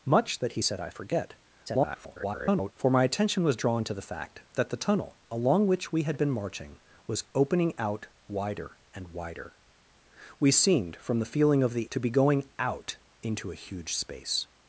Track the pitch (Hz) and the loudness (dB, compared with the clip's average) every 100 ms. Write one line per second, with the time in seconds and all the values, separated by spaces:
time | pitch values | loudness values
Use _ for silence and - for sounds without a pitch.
0 | - 143 - - 120 - - 95 85 - | 6 4 4 -4 -4 -2 -2 -4 -8 -10
1 | 101 160 - - _ _ - 113 143 - | -4 -4 -4 -14 _ _ -2 0 0 -2
2 | - - 98 104 - 202 98 - 131 131 | -14 -6 -4 -2 0 0 -2 0 4 4
3 | 127 - 208 - 165 117 123 117 110 98 | 4 2 0 2 0 2 0 0 -2 -6
4 | - 82 - - - - 120 120 - 202 | -8 -10 -10 -14 -8 -4 -2 -2 0 0
5 | - - _ 117 123 175 202 185 - 160 | -2 -14 _ -2 2 4 4 0 0 -2
6 | 156 131 143 120 101 - 73 73 _ - | -2 0 0 0 -4 -10 -14 -18 _ -16
7 | - 110 - 127 139 180 170 - 107 104 | -6 -6 -2 0 4 4 2 0 -4 -4
8 | - _ - 101 104 98 73 - _ 98 | -8 _ -8 -4 -4 -6 -10 -14 _ -14
9 | 87 87 85 76 62 _ _ _ _ _ | -10 -8 -10 -10 -14 _ _ _ _ _
10 | _ - - - 143 - - 156 87 - | _ -20 -20 2 4 4 4 4 2 -8
11 | - 117 110 147 151 139 127 120 110 131 | -2 -2 0 2 4 6 4 0 -4 -2
12 | 120 131 139 143 135 - 123 - - - | 2 4 4 4 -2 -4 -4 -4 -10 -14
13 | _ _ 117 107 98 80 - 92 82 - | _ _ -6 -4 -6 -10 -10 -10 -8 -8
14 | - 67 65 - - _ | -8 -10 -4 -4 -4 _